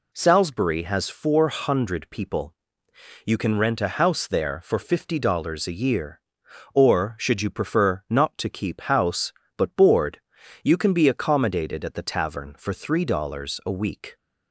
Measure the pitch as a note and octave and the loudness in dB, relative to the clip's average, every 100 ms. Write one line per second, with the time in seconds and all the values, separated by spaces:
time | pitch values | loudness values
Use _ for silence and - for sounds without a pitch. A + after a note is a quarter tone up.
0 | _ - F3 F#3 F3+ A#2 F2+ D#2+ E2 G2 | _ 0 4 6 4 0 0 0 -2 -2
1 | - - D#3 D3+ D#3 - - C3+ A2 F2 | -2 -4 0 2 2 0 -2 -2 0 -4
2 | - - F#2+ D#2 D2 _ _ _ _ - | -6 -10 -4 -4 -6 _ _ _ _ -20
3 | - - - A2 A2+ G#2+ A2+ A#2 G2 - | -20 -12 -2 0 0 0 0 0 -4 0
4 | F3 D#3+ - F2 D2+ D2 - G#2+ - E3+ | 0 2 -2 -2 -2 -6 -4 -4 -2 -4
5 | - D#3+ A#2+ F2 D#2+ D#2 - F2 C3 G#2+ | -2 -2 0 0 -4 -6 -6 -4 -2 -2
6 | D2 - _ _ _ - - C#3 C3+ F#2+ | -4 -14 _ _ _ -20 -2 6 6 6
7 | G#2 A2 - G#2+ G#2 - G2+ A2+ G2 F#2 | 2 -4 -2 -2 -2 -4 -2 2 2 0
8 | _ A#2+ D3+ - G#2+ - F#2+ - - C3+ | _ 0 0 -2 -10 -6 -8 -6 -2 0
9 | F2 - - _ _ - F#2+ - F#3+ F#2+ | 2 -2 -6 _ _ -4 -2 4 6 6
10 | D2+ - _ _ - - C3+ E3+ G#3 F3 | 0 -8 _ _ -20 -6 0 2 2 4
11 | D3+ B2 - C#3+ A#2 F2+ D#2 D#2 E2+ - | 2 2 0 0 2 -2 -4 -6 -6 -8
12 | - F#2 D#2+ D2 C#2+ D2+ - F#2+ - E3 | -6 -4 -4 -6 -12 -10 -8 -8 -4 -2
13 | D#3 E2+ D2 C#2+ C#2 - - F#2+ G2+ - | 0 -2 -4 -8 -8 -8 -6 -4 -4 -6
14 | - - _ _ _ | -16 -20 _ _ _